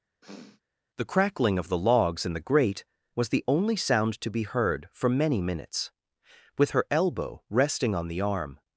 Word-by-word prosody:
The - - -3
crackling 190 - +2
of 90 - -4
the 90 -2 0
logs 90 -5 +3
in 85 - -4
the 80 - -5
grate 130 - +2 0.3
was 120 -2 -1
the - - +1
only 200 +11 +2
sound 110 - +1
to - - -3
be 115 +1 -2
heard 105 - -1
for 125 - 0
many 135 -3 +2
minutes. 90 -4 -4 0.7
With 145 - +4
her - - +3
elbow 170 +4 -1
resting 125 -2 +2
on 85 -1 -3
the 85 +3 -5
arm 95 -9 -3
110 Hz, 170 wpm, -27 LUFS, 90-140 Hz, 0.7 s, With